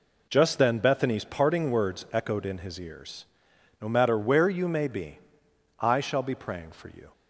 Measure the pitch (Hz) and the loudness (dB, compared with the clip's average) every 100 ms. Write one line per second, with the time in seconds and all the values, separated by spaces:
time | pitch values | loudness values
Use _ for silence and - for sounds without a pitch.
0 | _ _ _ 135 160 - 127 113 123 135 | _ _ _ 4 4 4 2 4 2 2
1 | 131 107 - - 147 170 156 117 98 92 | 0 -2 -4 0 2 2 0 0 0 -4
2 | - 113 - 104 98 92 95 87 85 73 | -4 -4 -2 -4 -4 -8 -10 -10 -12 -14
3 | 69 - - _ _ _ _ _ 107 117 | -16 -18 -20 _ _ _ _ _ -2 2
4 | 123 110 104 147 180 180 180 160 147 104 | 4 2 4 4 4 0 -2 -2 -2 -4
5 | 78 - _ _ _ _ _ _ 113 127 | -8 -14 _ _ _ _ _ _ 0 2
6 | 139 143 127 127 - 90 80 - - 85 | 0 -4 -4 -6 -8 -10 -10 -18 -18 -18
7 | 71 _ | -20 _